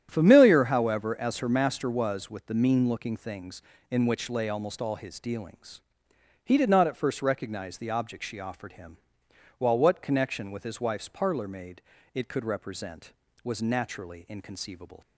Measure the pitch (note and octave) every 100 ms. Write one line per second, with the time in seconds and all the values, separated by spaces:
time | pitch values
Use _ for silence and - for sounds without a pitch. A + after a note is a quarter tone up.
0 | - - E3 C#4+ B3+ D#3 A#2+ C3 A2+ G#2+
1 | A2 A2+ A#2+ - B2+ B2+ C3+ - C3 A#2+
2 | A2 G2 - G#2+ - A2+ B2+ C3 B2 A#2
3 | A#2+ A2 A#2 G2+ F2+ - _ - _ B2
4 | A#2+ A#2 - A#2+ A2 G#2 G#2 - A2+ G#2+
5 | G2+ - A#2 A#2 F2 - - - _ _
6 | _ _ _ _ - C4+ B3 F#3+ E3 -
7 | C#3+ - C3+ C3 A#2 G#2+ F#2+ - A2+ A2+
8 | A2+ F#2+ - G#2 F#2+ F2+ G2+ - E2+ E2
9 | _ _ _ _ - _ B2 A#2 D#3 F#3
10 | - C3+ C3 - G2+ G2+ A#2+ G#2+ A#2 G#2+
11 | - - G3 D3 G2+ F#2+ F2+ F2+ _ _
12 | _ C3 A#2+ C3+ A2 G2+ - F#2+ F#2+ E2
13 | - _ _ _ B2 G#2+ A2+ B2 A#2 -
14 | F2 F2 F2 G#2 - G2 - F2+ F2+ F2+
15 | _